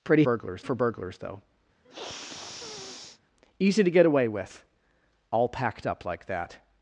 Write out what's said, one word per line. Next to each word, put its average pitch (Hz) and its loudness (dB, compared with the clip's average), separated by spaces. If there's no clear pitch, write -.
"Pretty 156 4
burglars 113 -2
for 135 -6
burglars, 110 -4
though. 95 -14
Easy 196 4
to 180 6
get 170 8
away 139 4
with. 101 -8
All 117 2
packed 120 -6
up 95 -6
like 87 -8
that." 87 -8